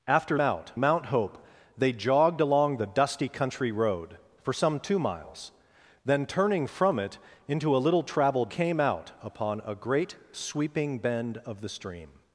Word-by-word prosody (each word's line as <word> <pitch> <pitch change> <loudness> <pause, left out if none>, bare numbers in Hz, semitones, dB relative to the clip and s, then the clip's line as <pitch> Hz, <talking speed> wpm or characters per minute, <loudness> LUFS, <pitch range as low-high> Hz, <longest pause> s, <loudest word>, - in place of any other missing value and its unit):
After 160 -1 +3
out 140 -2 0
Mount 155 +5 +3
Hope - - -2 0.3
they 130 -1 +3
jogged 140 +9 +4
along 145 -1 +4
the 105 -3 -2
dusty 140 +6 +1
country 130 -2 -2
road 105 -6 -2 0.3
for 130 - -1
some 155 -2 +1
two 200 +8 0
miles, 90 - -6 0.5
then 140 +1 +2
turning 190 -4 +1
from 190 - +2
it 100 - -7 0.3
into 150 -1 +1
a 130 - +3
little 165 +2 +4
traveled 140 -6 +1
came 170 -2 -1
out 130 - 0
upon 105 0 -5
a 105 - -5
great 135 - -1 0.2
sweeping 150 -2 -3
bend 115 -1 -3
of 115 -3 -12
the 105 - -7
stream. 85 -9 -12
140 Hz, 160 wpm, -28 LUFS, 115-155 Hz, 0.5 s, jogged